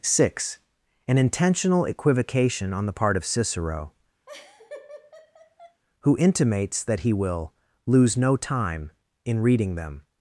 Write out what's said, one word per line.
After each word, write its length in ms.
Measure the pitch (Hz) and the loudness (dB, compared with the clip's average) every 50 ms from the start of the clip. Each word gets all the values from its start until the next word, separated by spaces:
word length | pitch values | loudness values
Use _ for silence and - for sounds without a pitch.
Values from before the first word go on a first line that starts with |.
Six 560 | - - - - 139 92 - - - - - _ _ _ _ _ _ _ _ _ _ - | -2 0 2 2 2 2 0 -6 -10 -10 -10 _ _ _ _ _ _ _ _ _ _ 2
An 80 | 127 | 4
intentional 680 | 135 131 123 - - 175 185 180 - - 185 180 180 170 | 4 4 2 2 2 2 2 2 2 2 2 2 2 0
equivocation 880 | 78 - - - 151 131 127 120 - - 131 127 127 - - 98 95 95 | -2 -4 0 2 2 2 2 0 0 0 0 2 2 0 -2 -4 -4 -4
on 120 | 95 104 | -2 -4
the 80 | 104 | -4
part 260 | 95 - 113 104 98 | -2 0 0 2 2
of 80 | 95 85 | 0 -2
Cicero, 680 | - - 120 107 - - 87 82 80 80 78 76 78 _ _ _ _ _ _ _ - 587 - - - _ _ 440 _ 587 571 587 571 587 571 _ 605 622 640 640 _ _ - - _ _ _ - - _ _ _ _ _ _ | -2 -2 -2 -2 -2 -4 -4 -4 -4 -4 -6 -8 -12 _ _ _ _ _ _ _ -20 -20 -20 -20 -20 _ _ -20 _ -18 -18 -18 -20 -20 -20 _ _ -20 -20 -20 _ _ -20 -20 _ _ _ -20 -20 _ _ _ _ _ _
who 160 | - 143 143 | 0 0 2
intimates 640 | - 165 185 185 - 151 117 104 98 101 98 - - | 4 4 2 4 4 2 2 2 0 -2 -4 -6 -8
that 200 | - - 113 95 | -4 -4 -4 0
he 100 | - 120 | 0 0
will" 400 | 107 98 98 92 87 85 80 - _ _ _ _ _ _ _ | 0 0 0 -2 -2 -4 -6 -10 _ _ _ _ _ _ _
lose 300 | 117 123 131 127 117 107 | 2 4 6 4 4 4
no 220 | 123 127 131 135 | 0 0 0 0
time" 540 | 131 - - 143 123 110 87 82 80 76 73 _ _ _ _ _ _ _ | 0 -2 -4 -4 -4 -2 -4 -4 -6 -10 -12 _ _ _ _ _ _ _
in 160 | 117 113 110 | -4 -2 2
reading 340 | 110 120 123 113 107 95 87 | 4 4 4 2 2 -2 -4
them. 300 | 85 82 76 73 71 _ _ _ _ | -6 -8 -10 -12 -14 _ _ _ _